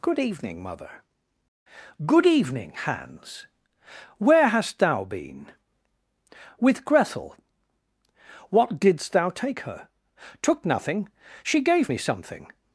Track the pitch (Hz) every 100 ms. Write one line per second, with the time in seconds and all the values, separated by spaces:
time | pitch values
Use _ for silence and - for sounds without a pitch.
0 | - 294 254 180 110 85 92 82 - -
1 | _ _ _ _ _ _ _ - - -
2 | 151 320 349 311 143 127 80 - - 95
3 | 64 - - - - _ _ _ - -
4 | - _ 214 320 269 226 - - 180 117
5 | 95 98 69 67 - _ _ _ _ _
6 | _ _ _ - - _ 254 - - 302
7 | 220 - 76 - _ _ _ _ _ _
8 | _ _ - - - 202 240 160 196 170
9 | - 185 175 - 269 247 - 85 - _
10 | _ _ - - - - 180 120 - 196
11 | 196 _ - - - 311 277 349 262 117
12 | - 104 - - - _ _